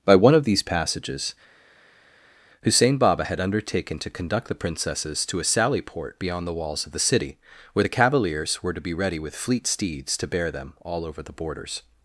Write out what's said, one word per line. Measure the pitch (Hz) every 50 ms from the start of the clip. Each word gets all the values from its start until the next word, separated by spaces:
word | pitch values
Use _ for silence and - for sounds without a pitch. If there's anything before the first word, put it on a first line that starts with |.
| _
By | - 98
one | 92 98 127 156
of | 160 143
these | 117 101 - -
passages, | - 90 85 80 - - - - - 67 67 - - - _ - - _ _ _ _ _ _ _ _ _ _ _ _ _ _ _ _ _ _ _ _ - _
Hussein | - 110 104 - 123 123 143 131
Baba | 131 101 85 78 80
had | - 92 80
undertaken | 92 98 98 107 - - - 92 82 - 85 78
to | - -
conduct | - - 90 78 90 113 -
the | - 101
princesses | - - 87 80 - - 80 73 - - 78 76 - -
to | - - 87
a | 80
sally | - - 117 113 127 139 92
port | - - - 85 73 64 - _
beyond | 95 90 87 87 87
the | 87
walls | 85 82 80 76 76 - -
of | 76
the | 71 71 -
city, | - 127 120 - 69 - _ _ - - - - -
where | _ 101
the | 98 98
cavaliers | - - 120 127 143 139 107 87 76 76 80 - - -
were | - 90 82
to | 87
be | 76 90
ready | 85 80 98 95 85 78
with | 78 76 -
fleet | - - - 127 120 -
steeds | - - - 104 90 78 69 69 - - -
to | -
bear | 76 - 87 85 82
them | 76 69 67 65 - _
all | - 85 87 85 82
over | 80 76 -
the | 76 -
borders. | 80 - 82 80 73 - - - - - _ _ _ _